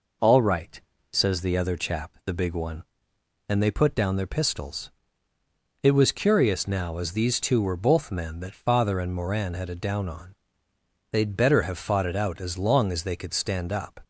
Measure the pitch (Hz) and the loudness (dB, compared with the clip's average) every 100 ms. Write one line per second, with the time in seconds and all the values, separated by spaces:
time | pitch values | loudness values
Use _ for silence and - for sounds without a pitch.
0 | _ _ 110 131 107 85 87 - _ _ | _ _ 6 6 4 0 -4 -20 _ _
1 | _ - 101 92 90 90 90 87 - 80 | _ -2 0 0 0 0 0 -2 -4 -4
2 | 80 _ - 90 90 85 80 80 - _ | -6 _ -8 -4 -2 -2 -6 -8 -14 _
3 | _ _ _ _ - 101 104 - 151 - | _ _ _ _ -2 0 0 2 0 2
4 | 98 95 95 - 151 - 71 - - _ | -2 -2 -2 -2 -2 -4 -8 -10 -14 _
5 | _ _ _ _ _ _ _ _ 139 139 | _ _ _ _ _ _ _ _ 4 6
6 | 131 - 202 214 120 92 - 95 87 82 | 4 4 2 4 4 2 -2 -2 -2 -4
7 | 85 95 120 - - 120 95 90 113 165 | -4 0 0 0 2 2 2 0 2 2
8 | - 90 82 82 92 - - 123 104 95 | 0 -6 -4 -6 -10 -6 0 2 2 0
9 | 90 87 87 107 95 90 90 87 101 104 | -2 -4 -2 -2 -2 -4 -6 -4 -4 -2
10 | 92 80 90 - _ _ _ _ _ _ | -4 -8 -14 -20 _ _ _ _ _ _
11 | _ 110 107 101 127 139 87 90 - 101 | _ -2 0 2 4 4 2 -6 0 0
12 | 90 92 104 82 90 87 101 135 101 87 | 0 0 -2 -4 -8 -2 2 2 2 -2
13 | 90 87 85 - - 92 87 101 - - | -4 -6 -4 -4 -2 -4 -2 -6 -6 -16